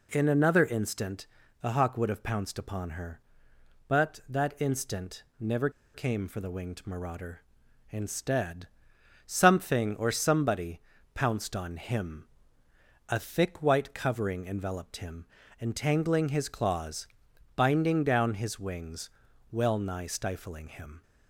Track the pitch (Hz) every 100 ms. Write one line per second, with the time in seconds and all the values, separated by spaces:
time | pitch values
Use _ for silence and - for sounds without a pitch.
0 | _ 147 147 147 156 175 147 113 104 -
1 | 98 98 - - - _ 117 127 127 120
2 | 113 101 - 110 95 - - 95 87 80
3 | 85 80 _ - - - - - - 139
4 | 151 - - 131 143 143 143 131 - 98
5 | 90 - _ _ 110 120 139 - _ -
6 | 131 110 98 110 95 92 90 90 - 90
7 | 87 85 87 82 _ _ _ - - 107
8 | 101 - - 135 87 85 92 _ - _
9 | - - - - 185 185 - 127 107 104
10 | 113 - - 156 139 95 85 85 _ -
11 | - - 131 107 - 104 87 82 - 117
12 | 85 78 - - - _ _ _ _ _
13 | - 117 - - 175 - 147 139 135 -
14 | 135 113 101 90 90 98 95 92 - -
15 | 87 82 - - - - 117 113 147 151
16 | 160 160 151 147 - - 104 85 80 -
17 | - _ _ _ - - 131 151 160 160
18 | 139 120 117 101 110 - 95 87 82 82
19 | - _ - - - 113 120 107 98 90
20 | 87 - 101 92 - 78 78 - 76 78
21 | _ _